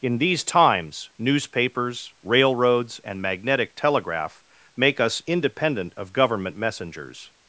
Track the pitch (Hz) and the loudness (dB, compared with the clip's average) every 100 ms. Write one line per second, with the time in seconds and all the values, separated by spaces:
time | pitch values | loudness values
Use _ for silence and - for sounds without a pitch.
0 | 127 120 170 170 - 180 156 98 80 - | -2 0 0 0 2 6 6 4 -4 -12
1 | - - 120 143 - 123 123 127 123 120 | -16 -4 0 0 0 -2 0 -2 -6 -6
2 | - _ 90 123 135 123 123 120 120 - | -14 _ 2 4 4 4 4 2 0 -10
3 | 110 98 95 92 113 135 104 - 147 139 | -10 -6 -4 -4 -2 -2 -2 -2 0 0
4 | 87 82 78 - _ _ _ - 135 139 | -2 -6 -6 -10 _ _ _ 0 0 2
5 | 113 - - 175 139 - 156 120 87 - | -2 -2 -2 -2 -2 -2 -2 -2 -6 -10
6 | 95 110 131 110 92 87 113 - 85 80 | -6 2 2 2 -4 -4 -4 -4 -12 -12
7 | 67 64 - _ | -14 -16 -20 _